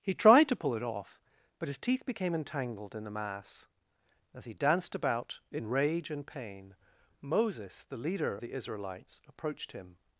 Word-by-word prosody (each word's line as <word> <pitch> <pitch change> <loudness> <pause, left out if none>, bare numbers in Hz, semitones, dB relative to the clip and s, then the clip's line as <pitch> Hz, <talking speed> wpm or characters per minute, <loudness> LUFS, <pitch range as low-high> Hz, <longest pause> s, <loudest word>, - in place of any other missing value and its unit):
He 190 -2 -1
tried 255 +8 +11
to 255 - +2
pull 140 - -1
it 115 0 -3
off, 110 -5 -6 0.4
but - - -4
his 140 -1 -4
teeth 255 - 0
became 195 -9 -2
entangled 125 -10 -4
in 110 - -6
the 105 - -9
mass. 105 -2 -7 0.7
As - - -13
he 115 - -9
danced 160 - +2
about 120 +1 -1
in 110 - -5
rage 145 +7 +1
and 145 -2 -6
pain, 100 -9 -11 0.5
Moses, 140 - -1
the - - -10
leader 155 - -2
the 120 - -9
Israelites, 100 -7 -8
approached - - -6
him. 90 -2 -13
130 Hz, 170 wpm, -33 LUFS, 105-170 Hz, 0.7 s, tried